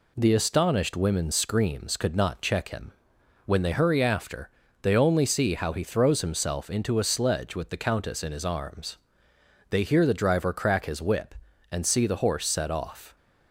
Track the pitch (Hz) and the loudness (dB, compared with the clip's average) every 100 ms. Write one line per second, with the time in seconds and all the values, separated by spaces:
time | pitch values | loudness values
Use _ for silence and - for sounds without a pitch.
0 | _ - 113 110 - 151 175 123 82 87 | _ 0 4 4 2 2 2 2 0 0
1 | 98 98 80 - - 107 101 67 60 - | 2 2 0 -2 0 0 0 -2 -8 -4
2 | 123 85 95 - - 95 - - - _ | -2 2 0 0 -2 -2 -4 -12 -14 _
3 | _ _ _ _ - 98 87 85 170 147 | _ _ _ _ 0 2 2 2 2 2
4 | 123 101 - - - _ _ _ 98 104 | 2 0 -4 -14 -14 _ _ _ 2 4
5 | 147 160 135 - 123 85 87 82 87 113 | 4 4 2 2 0 0 -2 -4 -2 2
6 | 131 147 85 80 - 71 - 104 107 113 | 4 4 -2 -2 -4 -4 -4 -4 0 0
7 | 101 - 123 123 64 92 80 90 - 110 | 0 0 0 0 -4 -8 -8 -4 -2 -2
8 | - - 80 73 87 82 69 - - - | -4 -6 -8 -4 -4 -4 -8 -12 -14 -14
9 | _ _ _ _ _ _ _ 98 98 156 | _ _ _ _ _ _ _ -2 2 4
10 | 156 98 98 90 92 - 110 95 - 73 | 4 2 2 2 0 0 0 0 -2 -4
11 | 87 104 - - - _ _ 87 85 123 | -2 -2 -4 -18 -20 _ _ -4 0 2
12 | 113 92 113 78 - - 78 80 58 - | 2 2 0 0 -2 -4 -2 -4 -6 -14
13 | - _ _ _ _ | -20 _ _ _ _